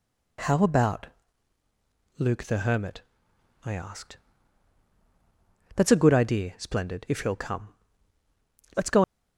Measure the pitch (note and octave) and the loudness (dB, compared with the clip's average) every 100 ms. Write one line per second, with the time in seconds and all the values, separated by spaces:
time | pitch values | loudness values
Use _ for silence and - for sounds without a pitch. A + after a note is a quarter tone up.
0 | _ _ _ - - C#3+ G3 C3+ A#2 - | _ _ _ -10 -2 2 2 2 0 -2
1 | - _ _ _ _ _ _ _ _ _ | -14 _ _ _ _ _ _ _ _ _
2 | _ - B2+ A#2 - G#2+ G#2+ A#2 G2 - | _ -4 -2 -2 -4 -2 0 -2 -4 -12
3 | _ _ _ _ _ _ A#2 G2 G2 F#2+ | _ _ _ _ _ _ -10 -10 -10 -16
4 | - - _ _ _ _ _ _ _ _ | -20 -20 _ _ _ _ _ _ _ _
5 | _ _ _ _ _ _ _ - F#3+ G3 | _ _ _ _ _ _ _ -2 4 6
6 | D3+ C3+ A#2 A2+ F2+ - - A2 F2+ F#2 | 6 6 2 -2 -4 -12 -8 -6 -6 -10
7 | - - G#2+ F#2+ - F#2+ G#2 _ _ _ | -6 -6 -4 -6 -8 -10 -10 _ _ _
8 | _ _ _ _ _ _ _ - F#3 G#3+ | _ _ _ _ _ _ _ -6 2 2
9 | F#3+ _ _ | 2 _ _